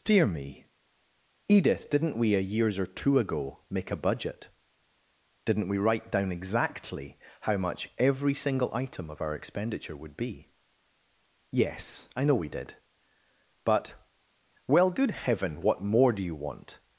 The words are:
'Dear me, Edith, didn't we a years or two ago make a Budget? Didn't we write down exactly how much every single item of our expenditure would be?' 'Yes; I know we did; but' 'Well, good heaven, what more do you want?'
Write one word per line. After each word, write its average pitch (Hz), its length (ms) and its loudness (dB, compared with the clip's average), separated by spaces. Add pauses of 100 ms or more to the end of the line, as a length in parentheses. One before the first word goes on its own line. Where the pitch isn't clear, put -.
'Dear 196 220 6
me, 71 400 -6 (800)
Edith, 147 440 4
didn't 147 260 0
we 113 160 2
a 98 60 4
years 104 400 0
or 92 80 0
two 139 320 0
ago 76 500 -4
make 95 220 -4
a 104 40 -2
Budget? - 540 -4 (960)
Didn't 101 240 0
we 101 80 0
write 110 340 0
down 98 200 0
exactly 90 880 -4 (220)
how 104 160 0
much 90 420 -4
every 135 340 2
single 131 400 0
item 113 380 -6
of 76 100 -10
our 76 140 -2
expenditure 101 600 -6
would 73 220 -14
be?' 95 300 -8 (1040)
'Yes; - 640 0
I 135 100 0
know 147 80 4
we 87 160 0
did; 65 280 -8 (880)
but' 107 320 0 (720)
'Well, 180 240 6
good 240 200 0
heaven, 92 500 -2
what 98 220 2
more 113 320 4
do 98 80 -4
you 87 120 -4
want?' 69 460 -10 (200)